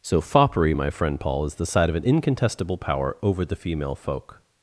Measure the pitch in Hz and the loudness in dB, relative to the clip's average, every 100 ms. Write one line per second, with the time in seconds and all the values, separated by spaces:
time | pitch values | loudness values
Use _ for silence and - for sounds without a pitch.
0 | - 85 - 143 143 - 80 71 69 - | 2 0 4 4 4 4 2 2 -2 -2
1 | 80 71 - 69 76 - 85 95 85 82 | -2 -2 -2 -2 -4 -4 -2 2 2 2
2 | 120 156 151 131 117 - 87 90 - 69 | 2 2 2 0 -2 -2 -6 -4 -4 -2
3 | 67 - 101 92 85 - 90 78 71 67 | -2 -2 -2 0 -2 -4 -4 -4 -4 -6
4 | - 67 - - _ _ | -6 -6 -8 -20 _ _